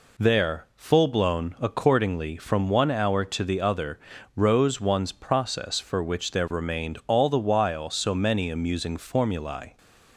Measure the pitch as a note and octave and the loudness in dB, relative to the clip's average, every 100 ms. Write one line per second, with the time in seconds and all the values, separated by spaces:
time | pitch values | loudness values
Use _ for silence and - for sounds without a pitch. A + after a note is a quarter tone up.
0 | _ - A2 A2+ E2+ D#2+ - _ - D#3 | _ 0 2 4 2 -2 -10 _ 2 4
1 | D#3 A#2 F#2 E2+ E2+ - A#2 - D3 B2+ | 4 2 2 2 -4 -4 -4 2 4 4
2 | G#2 F2 D#2 D#2+ - G#2 F#2+ G#2+ D3 A#2 | 2 -2 -6 -8 -2 0 2 2 2 0
3 | G#2 G2 F#2+ - F#2 F#2+ G2+ F#2 D2+ D2+ | 0 0 -2 -4 -2 0 0 0 -6 -10
4 | - - - - G#2+ A#2 C#3 B2+ G2+ G2 | -16 -20 -12 0 4 4 2 0 0 0
5 | F#2 - - C3 B2 - - - - F#2+ | -2 -8 -2 0 0 -8 -6 -8 -4 -4
6 | E2 F2 - F#2+ F2 E2+ E2 E2 D#2+ D#2+ | -2 -4 -2 -2 -2 -2 -2 -4 -6 -8
7 | - A#2 C#3+ C#3 G#2 G#2+ G2+ D#2+ D#2 - | 0 2 2 0 2 2 2 -2 -6 -4
8 | G#2+ F#2 G#2+ G#2+ F2 E2 E2+ F2 F2 E2 | -2 0 0 0 -2 -2 -2 -2 -4 -8
9 | - C3 A#2+ E2+ D2 C2+ - _ _ _ | -4 -2 -2 -4 -6 -10 -12 _ _ _
10 | _ | _